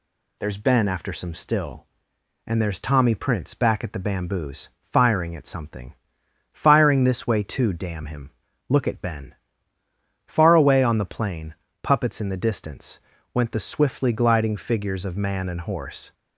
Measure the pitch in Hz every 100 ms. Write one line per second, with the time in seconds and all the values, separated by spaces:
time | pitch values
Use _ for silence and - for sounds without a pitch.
0 | _ _ _ _ 104 98 131 123 104 90
1 | - 87 90 78 - 107 80 64 _ _
2 | _ _ _ _ - 113 107 95 - 135
3 | 123 110 - 107 76 - 117 110 107 104
4 | 98 95 90 95 71 69 - _ _ 139
5 | 123 101 85 82 - 87 76 73 64 -
6 | _ _ _ _ _ - 156 151 151 139
7 | 127 123 - 110 101 - 117 85 90 80
8 | 76 73 69 _ _ _ _ 139 127 -
9 | 90 76 - _ _ _ _ _ _ _
10 | _ _ _ - 160 170 143 135 127 110
11 | 98 - 107 82 78 - _ _ - 135
12 | 120 - 101 95 110 110 - 67 - -
13 | _ _ _ 123 117 117 - - 143 -
14 | 127 113 117 113 110 104 - 113 98 95
15 | 92 90 98 98 92 87 85 90 67 -
16 | - _ _